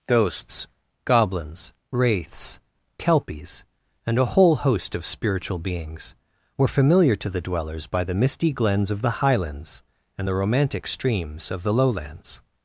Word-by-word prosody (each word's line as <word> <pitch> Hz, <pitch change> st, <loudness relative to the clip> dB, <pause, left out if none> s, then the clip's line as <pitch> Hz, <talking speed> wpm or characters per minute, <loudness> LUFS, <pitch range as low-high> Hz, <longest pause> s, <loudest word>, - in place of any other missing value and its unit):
Ghosts, 115 Hz, -7 st, +1 dB, 0.4 s
goblins, 95 Hz, -9 st, +1 dB, 0.2 s
wraiths, 120 Hz, -, 0 dB, 0.4 s
kelpies, 75 Hz, -1 st, -1 dB, 0.4 s
and 115 Hz, 0 st, 0 dB
a 130 Hz, -1 st, +2 dB
whole 180 Hz, -4 st, +7 dB
host 130 Hz, -7 st, 0 dB
of -, -, -5 dB
spiritual 95 Hz, -3 st, -1 dB
beings, 80 Hz, -3 st, -6 dB, 0.4 s
were 135 Hz, -1 st, +3 dB
familiar 140 Hz, -, +5 dB
to 105 Hz, -, -5 dB
the 90 Hz, -2 st, -4 dB
dwellers 80 Hz, -3 st, -5 dB
by 90 Hz, 0 st, -1 dB
the 90 Hz, -, -4 dB
misty 135 Hz, -, +2 dB
glens 105 Hz, -4 st, +1 dB
of 105 Hz, 0 st, -3 dB
the 120 Hz, -2 st, -1 dB
Highlands 85 Hz, -, -1 dB, 0.3 s
and 95 Hz, 0 st, -3 dB
the 95 Hz, -, -1 dB
romantic 120 Hz, +9 st, 0 dB
streams 85 Hz, -11 st, -1 dB
of 95 Hz, -1 st, -6 dB
the 105 Hz, -, +1 dB
Lowlands. 115 Hz, -, -1 dB
100 Hz, 140 wpm, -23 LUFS, 90-125 Hz, 0.4 s, whole